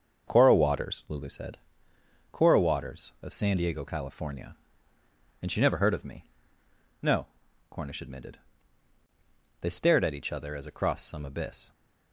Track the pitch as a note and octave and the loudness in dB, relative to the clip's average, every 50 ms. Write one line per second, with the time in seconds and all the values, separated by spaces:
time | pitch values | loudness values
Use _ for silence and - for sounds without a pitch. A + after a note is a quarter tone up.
0 | _ _ _ _ _ - - A#2 C3 C3 A#2 E2+ D2+ C#2+ C#2+ - - - - - | _ _ _ _ _ 4 6 8 8 8 8 6 6 2 2 -2 -2 -6 -6 -10
1 | - - D#2 C#2+ C#2 C#2 - - - - - _ _ _ _ _ _ _ _ _ | -8 -6 -8 -6 -6 -8 -10 -10 -10 -12 -12 _ _ _ _ _ _ _ _ _
2 | _ _ _ _ _ _ - - D#3+ E3+ D3+ A2+ F2+ D#2+ D2+ C#2+ C#2 C2 - - | _ _ _ _ _ _ 0 2 4 6 6 6 6 4 2 0 -2 -8 -12 -12
3 | - - _ _ - D#2 - - G#2 G2+ G2 F2+ E2+ E2+ D#2 C#2+ C#2+ - E2 D#2 | -16 -16 _ _ -12 -6 -2 0 0 2 2 2 0 0 -2 -4 -6 -6 -6 -6
4 | C#2 C#2 - - D#2+ D2 C#2+ C2+ - - - _ _ _ _ _ _ _ _ _ | -6 -8 -8 -8 -8 -8 -8 -10 -12 -14 -18 _ _ _ _ _ _ _ _ _
5 | _ _ _ _ _ _ _ _ - F2+ - G#2 C3 C#3 F2+ D#2+ G2 G#2 G2 D#2 | _ _ _ _ _ _ _ _ -6 -4 0 2 2 2 2 2 2 2 2 0
6 | - C2+ A#1 - - _ _ _ _ _ _ _ _ _ _ _ _ _ _ _ | -6 -12 -14 -14 -18 _ _ _ _ _ _ _ _ _ _ _ _ _ _ _
7 | - D#3 B2+ E2 C#2 _ _ _ _ _ _ _ _ _ - - D#2 C#2 C#2 - | 0 0 0 0 -2 _ _ _ _ _ _ _ _ _ -10 -8 -8 -8 -8 -10
8 | - C2 C2 C2 B1 - - - _ _ _ _ _ _ _ _ _ _ _ _ | -12 -12 -12 -12 -12 -14 -16 -18 _ _ _ _ _ _ _ _ _ _ _ _
9 | _ _ _ _ _ _ _ _ _ _ _ _ - F2 - - - E3+ E3 C3 | _ _ _ _ _ _ _ _ _ _ _ _ -6 -4 -4 0 2 4 4 4
10 | F#2+ D#2+ C#2+ C#2+ - - D2+ D2 D2 D2 D2 C#2+ C#2+ D2+ _ - G2 F2 D2 - | 2 0 -2 -4 -6 -6 -6 -6 -6 -8 -8 -8 -10 -12 _ -2 -2 -2 0 0
11 | - - - D2+ D2 C#2+ C#2 E2 D#2 - - - - - _ _ _ _ _ _ | -4 -6 -4 -6 -8 -6 -6 -6 -6 -6 -8 -12 -14 -14 _ _ _ _ _ _
12 | _ _ | _ _